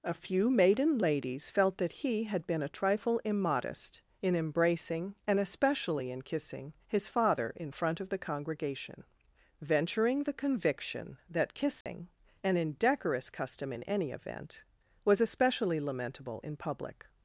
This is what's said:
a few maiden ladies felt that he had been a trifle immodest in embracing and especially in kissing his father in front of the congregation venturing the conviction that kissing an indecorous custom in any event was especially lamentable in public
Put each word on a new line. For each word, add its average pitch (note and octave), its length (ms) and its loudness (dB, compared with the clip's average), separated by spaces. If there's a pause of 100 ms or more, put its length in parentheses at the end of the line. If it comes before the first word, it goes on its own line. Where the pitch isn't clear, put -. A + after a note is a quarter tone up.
a F3 120 -2
few F#3+ 340 2
maiden A#3+ 480 6
ladies D3 540 0
felt F#3+ 260 2
that F3 140 0
he A3+ 320 -2
had G#3 240 -2
been D#3+ 160 0
a C#3+ 60 -2
trifle G#3+ 540 0
immodest G3 760 -2 (180)
in F#3 160 2
embracing E3+ 800 0 (140)
and G3 120 4
especially F#3+ 720 0
in B2+ 140 -6
kissing C#3+ 500 -6 (140)
his G3+ 200 0
father F#3 480 2
in D#3 160 -6
front E3 300 -2
of F#3+ 80 -6
the F#3+ 100 -2
congregation D3 840 -6 (560)
venturing G#3+ 640 2
the C#4+ 100 -2
conviction D3+ 840 -2 (120)
that D#3+ 240 0
kissing - 540 -4 (360)
an F#3+ 120 4
indecorous E3 720 2
custom C#3 440 -6
in A#2 120 -6
any D3 280 -2
event - 500 -10 (420)
was G3+ 160 6
especially A3 600 2
lamentable B2+ 640 -6
in D3+ 160 -8
public - 480 -8 (180)